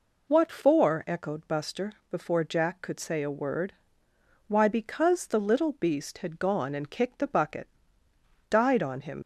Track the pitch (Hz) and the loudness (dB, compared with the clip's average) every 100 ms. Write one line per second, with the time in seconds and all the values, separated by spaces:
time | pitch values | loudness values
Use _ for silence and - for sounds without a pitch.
0 | _ _ _ 311 320 - 269 320 180 160 | _ _ _ 2 2 4 4 6 4 2
1 | - 170 151 151 _ 156 147 - 202 - | -4 -6 -6 -10 _ -4 -4 -8 -10 -10
2 | _ 175 - 170 160 170 165 - - 156 | _ -10 -2 0 0 0 0 -4 -10 -10
3 | - 160 143 143 143 139 190 _ _ _ | -4 -4 -4 -4 -4 -4 -6 _ _ _
4 | _ _ _ _ _ 208 214 226 - - | _ _ _ _ _ 2 4 2 -4 0
5 | 330 359 - 220 202 247 320 - 170 143 | 2 2 0 -2 2 2 2 0 -2 -2
6 | - - 180 160 185 202 135 143 147 - | -6 -10 -10 -4 -2 0 -2 -4 -8 -4
7 | 247 - 277 175 151 - - _ _ _ | -4 -2 -2 0 0 -6 -14 _ _ _
8 | _ _ _ _ _ 214 247 233 143 131 | _ _ _ _ _ 2 4 2 0 -6
9 | 147 139 | -10 -12